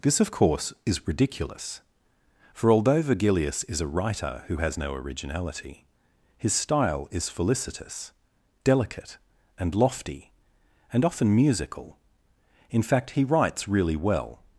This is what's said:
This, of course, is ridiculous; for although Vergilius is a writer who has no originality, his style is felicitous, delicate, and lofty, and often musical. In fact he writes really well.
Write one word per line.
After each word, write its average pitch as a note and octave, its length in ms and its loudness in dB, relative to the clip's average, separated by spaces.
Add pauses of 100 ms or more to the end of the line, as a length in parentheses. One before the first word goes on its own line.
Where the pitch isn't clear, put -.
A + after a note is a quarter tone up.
This, - 180 2
of G#3+ 120 2
course, - 420 2 (100)
is - 240 -2
ridiculous; - 720 -4 (720)
for A2+ 180 4
although B2+ 300 6
Vergilius G2 640 2
is D#2+ 160 -6
a D2 120 -4
writer F2 540 -4
who F2 80 -2
has D#2+ 220 -2
no C#2+ 160 -4
originality, C#2 920 -8 (520)
his - 160 -2
style F#2+ 580 0
is F2+ 160 -4
felicitous, - 880 -4 (500)
delicate, - 540 0 (400)
and F2+ 180 -2
lofty, G2+ 560 -2 (600)
and A#2+ 100 4
often A2 320 2
musical. G#2+ 600 0 (720)
In A2+ 120 2
fact B2+ 300 0
he C3+ 140 0
writes C3+ 420 0
really F2+ 300 2
well. D2 440 -2 (160)